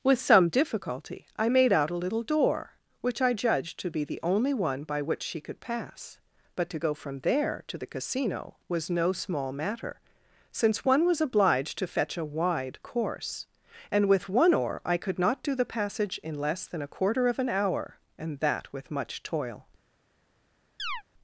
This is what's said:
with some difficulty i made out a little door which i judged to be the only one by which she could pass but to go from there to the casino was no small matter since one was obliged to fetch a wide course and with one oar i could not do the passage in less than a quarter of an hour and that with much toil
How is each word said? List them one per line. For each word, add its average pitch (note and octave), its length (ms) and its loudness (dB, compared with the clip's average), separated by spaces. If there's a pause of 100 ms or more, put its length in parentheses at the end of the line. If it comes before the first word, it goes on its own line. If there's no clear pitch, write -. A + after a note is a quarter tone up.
with C4 160 4
some F#3 300 6
difficulty - 760 -2 (100)
i A3 100 0
made B3+ 240 6
out D#3 200 4
a F3 60 -2
little F#3+ 260 -2
door A#3+ 520 0 (260)
which A#3+ 200 -2
i B3 120 2
judged F3 460 0
to F3 120 -4
be D3+ 120 0
the D3 200 -4
only G#3+ 280 2
one D#3 300 0
by D3 220 -2
which C#3+ 180 -2
she - 180 -8
could - 200 -10
pass - 580 -8 (380)
but F3 160 -2
to D#3+ 80 -6
go D3+ 160 0
from C#3 240 -8
there G3 480 0
to - 100 -10
the C3 80 -6
casino D3+ 720 -4 (100)
was E3+ 220 -4
no E3+ 220 2
small D3 400 -4
matter E3 500 -6 (500)
since - 320 0
one C#4 220 4
was F4 160 2
obliged F#3+ 560 2
to F#3 100 -2
fetch - 300 -2
a E3+ 80 -4
wide D3+ 580 -2
course - 640 -6 (460)
and G#3 160 4
with F#3+ 220 4
one D4 240 6
oar A#2+ 320 0
i F3 100 0
could F3 220 -4
not G3 240 0
do C#4 120 -2
the B3 120 0
passage G#3 580 -4
in D#3 140 -6
less D3+ 280 -2
than E3 140 -6
a C#3+ 80 -4
quarter A3+ 400 0
of A#3+ 100 0
an C4 120 -2
hour F#3 480 -2 (200)
and D#3 220 -6
that B2+ 320 0
with C3+ 180 -10
much C#3 320 -6
toil B2 460 -6 (1600)